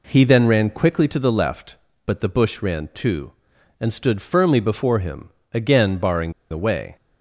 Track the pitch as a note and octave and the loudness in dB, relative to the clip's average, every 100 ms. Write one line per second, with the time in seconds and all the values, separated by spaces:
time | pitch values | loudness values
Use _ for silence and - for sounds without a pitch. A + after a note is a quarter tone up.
0 | - C3+ C3 B2+ A#2 A2 G#2+ - E3 - | 2 2 6 6 6 2 0 0 0 2
1 | D3 D3 B2+ A2 D2+ - - - _ _ | -2 0 0 0 -2 -4 -20 -20 _ _
2 | - G2 G2+ B2 A2 - G2 D#2+ D2+ - | -8 -4 -4 0 -2 -2 -6 -6 -8 -6
3 | B2 E2 C#2+ _ _ _ _ _ A#2 - | -4 -4 -8 _ _ _ _ _ -6 -2
4 | C3+ G#2 - F3+ F#3 C3 G#2+ G#2 C3 A2+ | -2 -2 -2 0 4 2 0 -2 -2 -2
5 | F2 C#2 - _ _ A#2 A2+ C3+ G2+ F#2 | -4 -10 -16 _ _ -6 2 2 2 0
6 | F#2 F2 E2 - _ D#2+ G#2+ E2+ G1+ - | -2 -2 -4 -10 _ -6 -4 -4 -8 -20
7 | _ _ | _ _